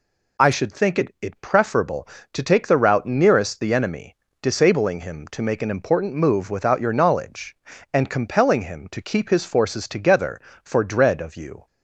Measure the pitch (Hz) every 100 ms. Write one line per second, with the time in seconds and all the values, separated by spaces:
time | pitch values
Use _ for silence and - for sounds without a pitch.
0 | _ _ _ - 139 - 117 - 202 180
1 | - _ 101 - - 196 214 120 90 73
2 | - - _ - 135 196 - 156 110 104
3 | 117 127 185 143 101 - 110 120 110 76
4 | - _ _ _ 131 - 160 165 104 87
5 | 87 78 73 - 110 110 110 98 - 175
6 | 196 139 160 101 92 101 117 127 117 117
7 | 170 110 - - - _ - - - 139
8 | 131 131 113 - 262 143 85 82 71 -
9 | - 208 214 180 - 127 110 110 - 110
10 | 107 185 80 - - - - 127 104 104
11 | 131 82 82 - 76 - _ _